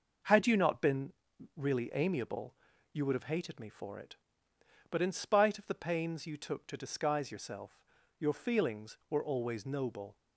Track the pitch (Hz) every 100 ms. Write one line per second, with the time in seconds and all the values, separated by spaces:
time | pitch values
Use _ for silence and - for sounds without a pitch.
0 | _ _ - 214 233 214 165 - 147 135
1 | 139 _ _ _ - - 139 127 120 -
2 | 175 185 180 120 110 _ _ _ _ 151
3 | 139 127 - 165 - 143 110 - 101 101
4 | - - _ _ _ _ _ _ _ 170
5 | 185 - - 208 214 202 - 165 160 165
6 | 165 160 165 147 - 139 - 147 - -
7 | 151 147 135 104 - 101 101 _ _ _
8 | _ _ 151 143 - 233 151 107 107 -
9 | _ 151 156 131 120 113 113 139 127 104
10 | 101 - _